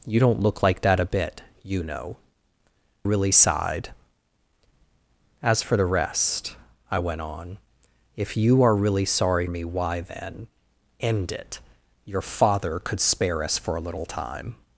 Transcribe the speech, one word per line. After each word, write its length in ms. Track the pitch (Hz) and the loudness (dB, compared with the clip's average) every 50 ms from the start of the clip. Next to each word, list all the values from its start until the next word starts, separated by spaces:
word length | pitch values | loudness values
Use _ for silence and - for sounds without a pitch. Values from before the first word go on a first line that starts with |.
| _ | _
"You 140 | - 107 117 | 0 2 4
don't 220 | 131 123 113 - | 4 4 4 4
look 220 | 98 107 - - - | 2 0 2 4 2
like 180 | 95 95 - | 2 2 2
that 180 | - 98 92 92 | 2 2 4 4
a 60 | 90 | 2
bit, 380 | 95 - 98 85 - - - - - _ _ | 0 0 -2 -2 -4 -8 -14 -20 -20 _ _
you 220 | - 95 95 92 - | -8 -6 -4 -4 -4
know!" 340 | 117 71 58 64 87 117 - _ _ _ _ _ _ _ _ _ _ _ _ _ _ _ _ _ | -4 -8 -8 -8 -10 -12 -14 _ _ _ _ _ _ _ _ _ _ _ _ _ _ _ _ _
really 280 | 101 107 101 98 98 98 | 0 2 2 2 4 4
sighed. 600 | - - - 78 76 85 85 80 82 - - - - _ _ _ _ _ _ _ _ _ _ _ _ _ _ _ _ _ _ _ _ _ _ _ _ _ _ _ _ - | 4 4 4 2 0 -2 -4 -4 -6 -8 -10 -16 -20 _ _ _ _ _ _ _ _ _ _ _ _ _ _ _ _ _ _ _ _ _ _ _ _ _ _ _ _ 0
"As 180 | 120 113 - | 2 2 2
for 140 | - - - | 2 2 2
the 120 | 101 95 | 4 4
rest," 680 | 87 92 87 78 - - - - - - - - - - - - - _ _ _ _ | 4 2 2 0 0 -2 -4 -2 -2 -4 -6 -8 -12 -16 -16 -20 -20 _ _ _ _
I 100 | 98 87 | -4 -2
went 200 | 90 85 80 80 | -2 -2 -4 -4
on, 380 | 80 80 76 82 82 87 95 - _ _ _ _ _ _ _ _ _ _ _ | -6 -8 -8 -10 -12 -12 -14 -16 _ _ _ _ _ _ _ _ _ _ _
"if 220 | - 104 - - | -6 -6 -4 0
you 260 | 113 107 117 127 131 127 | 2 4 6 6 8 6
are 140 | 117 107 | 6 6
really 280 | 101 101 104 98 98 98 | 4 2 2 2 2 0
sorry 420 | - - - 104 92 90 87 87 | 0 0 0 2 2 2 2 0
me 160 | 87 87 87 | -2 -4 -6
why, 380 | 85 85 85 90 87 85 85 87 | -6 -4 -4 -2 -2 -2 -4 -6
then, 480 | 85 - - - - 90 82 - 113 - _ _ _ _ _ _ _ _ _ _ | -6 -8 -12 -10 -10 -10 -12 -12 -16 -16 _ _ _ _ _ _ _ _ _ _
end 320 | - 117 110 104 90 85 | -2 -2 0 0 -2 -4
it! 300 | - - - - - - - - - _ _ _ _ _ _ | -6 -10 -10 -12 -16 -16 -16 -20 -20 _ _ _ _ _ _
Your 180 | - 95 95 | -6 -6 -6
father 580 | - - - - 123 107 101 101 - 82 78 90 | -6 -6 0 2 4 4 4 2 -2 -4 -4 -4
could 180 | - - - 95 | -4 -6 -4 -2
spare 420 | - - - - 98 90 85 78 | -2 -2 0 0 0 -2 0 -2
us 160 | 78 76 - | -2 -4 -4
for 200 | - - - 82 | -4 -4 -4 -4
a 80 | 82 82 | -4 -4
little 220 | 87 85 80 85 | -6 -6 -6 -8
time." 500 | - - 78 76 60 67 - - - 117 _ _ _ _ | -6 -6 -8 -8 -8 -8 -10 -10 -12 -14 _ _ _ _